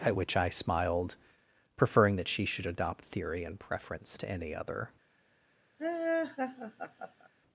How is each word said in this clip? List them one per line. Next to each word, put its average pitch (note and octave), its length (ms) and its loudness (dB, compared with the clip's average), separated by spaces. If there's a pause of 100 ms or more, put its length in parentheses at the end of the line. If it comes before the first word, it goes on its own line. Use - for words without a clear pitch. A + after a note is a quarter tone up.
At G#2 140 4
which F#2+ 220 2
I F2+ 100 4
smiled, F2 680 0 (580)
preferring G#2 400 6
that F2+ 140 -2
she - 160 0
should F#2+ 200 -4
adopt E2+ 380 -2
theory E2+ 400 -4
in E2 140 -8
preference - 640 -8
to G#2 100 -6
any E2+ 260 -4
other. - 360 -6 (2750)